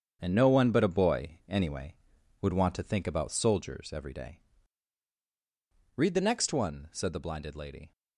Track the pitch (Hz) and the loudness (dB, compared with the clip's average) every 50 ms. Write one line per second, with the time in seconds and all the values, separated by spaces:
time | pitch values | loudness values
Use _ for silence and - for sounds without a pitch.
0 | _ _ _ _ - 87 92 110 131 131 131 135 127 123 107 120 110 98 85 101 | _ _ _ _ -4 0 4 4 6 6 6 6 4 6 4 4 2 4 4 4
1 | 92 85 71 62 67 80 - _ _ - 92 101 92 76 71 67 67 82 - _ | 4 4 4 2 -2 -8 -14 _ _ -4 -2 0 0 0 -4 -8 -10 -12 -16 _
2 | _ _ _ _ _ _ _ _ - 98 90 92 92 90 - - 87 - 110 101 | _ _ _ _ _ _ _ _ -4 0 2 2 2 2 2 -2 -4 -2 -4 -2
3 | 87 90 78 82 73 - - - - 117 104 87 - - 67 - - - - 76 | -2 -2 -2 -2 -4 -2 -4 0 2 2 2 2 -2 -6 -12 -12 -12 -10 -10 -10
4 | 71 69 64 - 64 - - _ _ _ _ _ _ _ _ _ _ _ _ _ | -10 -10 -12 -12 -12 -14 -16 _ _ _ _ _ _ _ _ _ _ _ _ _
5 | _ _ _ _ _ _ _ _ _ _ _ _ _ _ _ _ _ _ _ - | _ _ _ _ _ _ _ _ _ _ _ _ _ _ _ _ _ _ _ 0
6 | 151 202 170 190 185 208 240 - - - - 143 107 82 73 69 71 78 _ - | 0 0 2 0 0 0 0 -2 -2 -2 0 -2 -2 -2 -4 -8 -14 -14 _ -6
7 | - 92 78 82 67 82 80 78 73 76 71 78 73 71 69 67 78 - _ _ | -6 -4 -4 -4 -6 -6 -8 -6 -8 -10 -10 -10 -12 -12 -12 -16 -18 -20 _ _
8 | _ _ _ | _ _ _